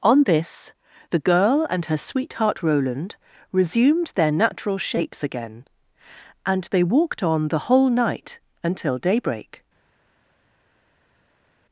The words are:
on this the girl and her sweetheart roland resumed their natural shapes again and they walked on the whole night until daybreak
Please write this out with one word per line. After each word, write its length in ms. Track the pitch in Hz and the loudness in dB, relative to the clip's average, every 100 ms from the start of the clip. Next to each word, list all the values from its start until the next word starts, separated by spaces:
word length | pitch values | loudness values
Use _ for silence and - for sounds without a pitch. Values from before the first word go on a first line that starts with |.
on 200 | 196 277 | 4 4
this 500 | 269 156 170 - - _ _ - _ | 4 2 0 -4 -6 _ _ -20 _
the 80 | 165 | -2
girl 480 | 185 175 202 285 320 | 2 4 4 2 0
and 160 | 180 165 | -4 -2
her 100 | 156 | -2
sweetheart 680 | - 254 254 - 214 - | -2 -4 -6 -2 -2 0
roland 540 | 160 147 131 123 185 - _ - _ | 0 0 0 -4 -8 -12 _ -20 _
resumed 640 | 185 180 233 262 330 339 | 0 2 4 4 2 0
their 160 | - 156 | 0 0
natural 480 | 156 220 - 208 196 | 2 0 -2 -6 -4
shapes 460 | - 165 160 - | -4 -4 -4 -6
again 420 | 143 127 113 110 - _ _ _ - - - _ - | -6 -6 -10 -14 -20 _ _ _ -20 -20 -20 _ -2
and 220 | 190 180 | -2 0
they 140 | 185 | 0
walked 380 | 175 254 330 - | 2 2 0 -2
on 260 | 175 160 156 | -2 0 0
the 180 | 151 - | -2 2
whole 220 | 262 262 | 2 4
night 500 | 240 226 123 - - _ _ | 2 0 -4 -10 -18 _ _
until 360 | 170 180 151 127 | -4 -2 -2 -2
daybreak 680 | 175 226 151 110 - - _ _ _ _ _ _ _ _ _ _ _ _ _ _ _ _ _ _ _ _ _ | 0 0 -2 -6 -10 -20 _ _ _ _ _ _ _ _ _ _ _ _ _ _ _ _ _ _ _ _ _